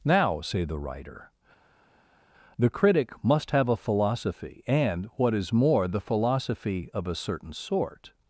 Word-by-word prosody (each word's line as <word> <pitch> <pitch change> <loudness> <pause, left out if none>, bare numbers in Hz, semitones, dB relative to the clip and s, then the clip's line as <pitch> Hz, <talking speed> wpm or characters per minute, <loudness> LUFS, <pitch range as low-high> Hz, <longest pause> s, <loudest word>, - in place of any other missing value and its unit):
Now, - - +4
say 85 - -2
the 80 -1 -6
writer, 70 -1 -12 1.3
the 120 +1 +4
critic 200 - +3
must 150 +1 +2
have 135 -3 +3
a 120 - +3
philosophy 105 -1 -2
and, 110 - +1
what 125 -4 +2
is 100 +2 -3
more, 125 -4 +4
the 100 +3 -2
philosophy 110 -4 -2
of 95 -3 -5
a 85 - -2
certain - - -6
sort. - - -4
110 Hz, 145 wpm, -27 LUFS, 90-125 Hz, 1.3 s, Now